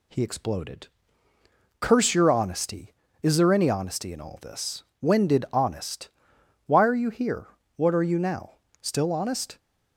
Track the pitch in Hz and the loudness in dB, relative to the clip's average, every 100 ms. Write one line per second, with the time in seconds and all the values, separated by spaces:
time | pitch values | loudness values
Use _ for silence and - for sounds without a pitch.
0 | _ - 120 - 113 98 78 - - _ | _ -4 -4 -4 -4 -4 -6 -14 -20 _
1 | _ _ _ _ _ _ _ _ - 240 | _ _ _ _ _ _ _ _ 2 4
2 | 220 175 165 120 101 85 - - 82 _ | 4 4 4 4 0 -4 -8 -10 -16 _
3 | _ _ 156 151 175 202 160 98 95 - | _ _ 0 4 4 4 2 0 -4 -8
4 | 95 80 76 - 62 - - - _ _ | -10 -12 -14 -16 -16 -10 -10 -10 _ _
5 | 143 214 190 139 - 127 131 - - - | 2 2 4 2 2 0 0 -4 -12 -12
6 | - _ _ _ _ _ - 156 220 240 | -16 _ _ _ _ _ 2 4 4 2
7 | 240 220 247 - - _ _ - 165 170 | -4 -4 -4 -4 -10 _ _ 0 2 2
8 | 170 170 185 180 - _ _ _ - - | 0 0 -2 -6 -10 _ _ _ -6 -2
9 | 160 160 214 262 - - _ _ _ | -2 -2 -4 -6 -8 -14 _ _ _